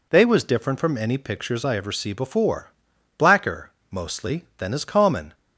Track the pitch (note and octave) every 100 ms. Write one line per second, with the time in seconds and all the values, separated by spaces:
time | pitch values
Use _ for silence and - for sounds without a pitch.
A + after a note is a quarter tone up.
0 | _ E3 A#3 G3+ - A#2+ - C3 E3 B2+
1 | A2 C3 - G2+ - A#2+ C#3 G#2+ F#2+ -
2 | G#2 G2+ C3 A3 G#3 D#2+ - _ _ _
3 | _ - D#3+ G3 - D#2+ - _ _ F#2+
4 | E2+ - G2 E3 - _ F#2+ C3+ - G#3
5 | G#3 G2+ D2 _ _